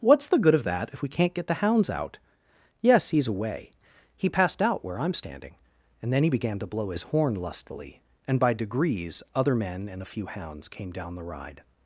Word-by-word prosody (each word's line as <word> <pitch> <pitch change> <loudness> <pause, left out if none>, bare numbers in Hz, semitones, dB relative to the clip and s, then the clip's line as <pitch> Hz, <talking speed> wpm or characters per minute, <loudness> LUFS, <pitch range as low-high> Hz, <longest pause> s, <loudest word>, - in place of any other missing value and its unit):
"What's 285 +5 +7
the 355 - +5
good 160 - +6
of 155 - +3
that 90 -1 -2
if - - -13
we 140 - -2
can't 175 +6 +1
get 175 -1 -6
the 170 - +1
hounds 210 +2 +3
out? - - -5 0.6
Yes, 240 -1 +7
he's 150 -4 +3
away. 110 +1 -5 0.5
He 190 - 0
passed 185 0 +3
out 225 +1 +1
where 90 +4 -7
I'm 170 +7 -1
standing." - - -5 0.5
And 115 - -4
then 135 +3 +3
he 165 - +4
began 115 -6 -2
to - - -7
blow 105 -2 -4
his 90 0 -1
horn 150 -4 +1
lustily, 90 -3 -10 0.3
and 130 -1 +2
by 125 -1 +4
degrees 115 - -1
other 130 0 +3
men 100 -3 -4
and 95 -2 -11
a - - -10
few 105 +1 -8
hounds 75 -5 -6
came 100 -4 -11
down 90 -1 -9
the 90 - -11
ride. 80 -5 -12
120 Hz, 220 wpm, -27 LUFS, -, 0.6 s, What's